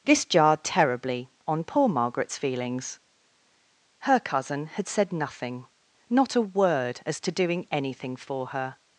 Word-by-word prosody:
This 295 0 +6
jarred 155 -3 +6
terribly 125 0 +1 0.2
on 160 +1 0
poor 280 - +3
Margaret's 120 - -1
feelings. 125 -1 -4 1.0
Her 265 -2 +4
cousin 145 - -3
had 185 +5 -7
said 200 -3 0
nothing, 125 -5 -6 0.4
not 260 +1 +3
a 240 - +5
word 180 - +1
as 155 -1 -3
to 185 - -2
doing 175 0 -1
anything 135 -3 -4
for 130 -1 -7
her. 130 0 -6
145 Hz, 140 wpm, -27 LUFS, 130-185 Hz, 1.0 s, This